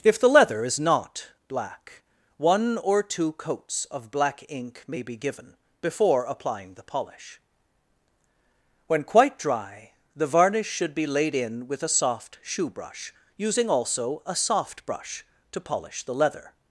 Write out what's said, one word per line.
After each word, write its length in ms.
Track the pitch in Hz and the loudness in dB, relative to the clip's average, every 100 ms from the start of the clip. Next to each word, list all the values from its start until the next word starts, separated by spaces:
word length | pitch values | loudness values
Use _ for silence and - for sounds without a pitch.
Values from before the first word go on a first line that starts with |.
If 160 | 220 208 | 4 6
the 100 | 247 | 6
leather 360 | 285 240 107 | 8 6 2
is 140 | 123 143 | -2 0
not 480 | 156 143 - - - _ _ | 2 2 2 -14 -16 _ _
black, 540 | 131 98 - - - _ _ _ _ | -6 -6 -12 -20 -20 _ _ _ _
one 420 | 156 196 233 226 | 4 4 2 -2
or 240 | 196 202 | 0 0
two 300 | 202 - 160 | 0 -2 -2
coats 520 | 156 160 127 - - - | -4 -6 -6 -6 -8 -6
of 180 | 139 113 | -10 -6
black 340 | 143 143 - - | 0 0 -2 -12
ink 340 | 143 123 - - | -10 -10 -14 -10
may 160 | 127 | -10
be 120 | 123 | -8
given 420 | 113 139 - - _ _ _ | -6 -6 -8 -20 _ _ _
before 460 | 170 - 208 131 | -6 2 2 4
applying 480 | 123 131 143 104 92 | 0 -6 -6 -8 -10
the 80 | 95 | -20
polish. 580 | - 139 113 - - - _ _ _ _ _ _ _ _ _ _ _ _ _ _ _ | -8 -6 -6 -12 -20 -20 _ _ _ _ _ _ _ _ _ _ _ _ _ _ _
When 160 | 160 | -2
quite 340 | 139 214 277 - | 6 6 6 2
dry, 540 | 151 117 98 104 107 _ _ | -2 -2 -4 -18 -20 _ _
the 100 | 143 | -4
varnish 420 | 151 160 185 220 208 | 2 6 6 4 -4
should 280 | - 170 | -4 -4
be 100 | 147 | -2
laid 300 | 151 139 156 | -2 0 0
in 320 | 139 117 117 123 | -2 -4 -6 -8
with 160 | 139 | -6
a 120 | 160 | 0
soft 440 | - 139 113 - - | 0 0 -2 -10 -18
shoe 280 | - - 151 | -10 -4 -4
brush, 440 | 95 80 - - _ _ - | -6 -14 -14 -16 _ _ -6
using 320 | 214 214 233 | -2 0 2
also 540 | 139 117 - 120 151 | 2 0 -2 -4 -6
a 100 | - | -6
soft 520 | - - 208 139 - - | -4 0 0 -2 -10 -8
brush 360 | - - - - _ _ | -8 -8 -14 -14 _ _
to 100 | 175 | -12
polish 400 | - 110 80 - | -6 -6 -6 -12
the 140 | - | -8
leather. 380 | 127 151 - - _ _ | 0 0 0 -20 _ _